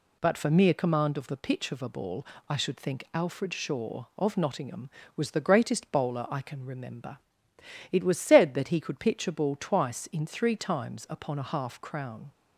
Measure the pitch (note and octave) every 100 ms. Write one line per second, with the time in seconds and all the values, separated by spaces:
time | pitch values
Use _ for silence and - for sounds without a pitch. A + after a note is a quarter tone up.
0 | _ _ E3+ - D3+ E3 F#3+ D#3 F3+ D#3
1 | D3+ C#3+ - C3+ - - - C3+ B2+ -
2 | F#2+ F#2+ - - _ C3+ - C3 - B2+
3 | - D#3+ F3 - F#3+ - - C3+ A2+ A#2+
4 | A#2+ - G#3 G3+ D3+ - C3+ - B2+ -
5 | - - D3 D#3 C#3 G3+ A#3+ A#3 - D3
6 | B2 B2 A#2 C#3 - C#3+ B2+ B2+ B2 A#2+
7 | B2 A#2+ _ _ _ _ - - - F#3
8 | F3 F3 - D4+ E3+ C3 C3+ E3+ - C#3+
9 | A3+ - - D#3+ D3 C#3 - G3 C3 A2+
10 | - D#3+ D#3 - A#3 A3 - D#3 A#2+ A#2+
11 | - D#3 - C#3+ B2+ D#3 B2+ - - D#3
12 | C3 A2 C#3+ _ _